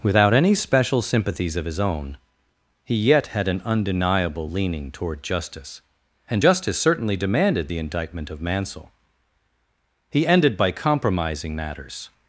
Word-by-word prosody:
Without 105 0 +5
any 175 +12 +6
special 135 - +2
sympathies 95 -7 -2
of 85 -3 -4
his 85 +2 -6
own, 75 -8 -3 0.7
he 120 - -2
yet 135 +7 +4
had 100 -3 -3
an 95 0 -1
undeniable 90 -7 -1
leaning 85 -6 -4
toward 80 -4 -7
justice, - - -7 0.5
and 105 - 0
justice 185 - +3
certainly 115 -12 +1
demanded 125 - +1
the 85 -1 -5
indictment 80 0 -6
of 75 - -11
Mansell. 95 +3 -5 1.2
He 150 +3 +2
ended 170 - +5
by 90 - +3
compromising 85 - -1
matters. 75 -1 -9
95 Hz, 135 wpm, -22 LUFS, 85-120 Hz, 1.2 s, any